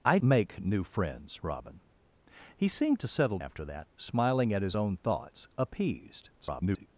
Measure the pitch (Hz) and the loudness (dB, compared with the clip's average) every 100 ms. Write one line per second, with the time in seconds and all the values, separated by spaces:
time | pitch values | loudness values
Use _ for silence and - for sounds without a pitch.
0 | 123 185 127 131 98 - 92 104 90 - | 4 6 6 6 4 -4 -2 0 0 -2
1 | 85 67 73 - 82 69 - - _ _ | -2 -4 -14 -10 -6 -8 -10 -20 _ _
2 | _ _ _ - - - 196 - 302 269 | _ _ _ -20 -20 -2 -2 0 0 0
3 | 123 - 131 98 71 - 73 73 - - | 0 0 0 0 -6 -10 -10 -10 -14 -18
4 | - 120 120 131 120 101 98 104 104 92 | -4 0 2 2 2 0 0 0 -2 -2
5 | 113 107 120 - - - 131 - 190 65 | -2 -2 -4 -18 -14 -6 -6 -2 -4 -4
6 | 53 - - _ - 69 92 98 - | -12 -20 -20 _ -10 -4 -2 -2 -4